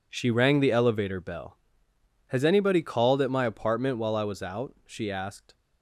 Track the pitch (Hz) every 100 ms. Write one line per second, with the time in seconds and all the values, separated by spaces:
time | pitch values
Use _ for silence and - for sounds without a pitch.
0 | _ - 123 113 131 147 135 117 120 107
1 | 98 95 85 85 - _ _ _ _ _
2 | _ _ _ 131 151 202 196 180 - 120
3 | 120 139 131 131 120 - 113 113 135 120
4 | 110 110 104 95 92 98 139 _ _ -
5 | 107 95 98 - _ _ _ _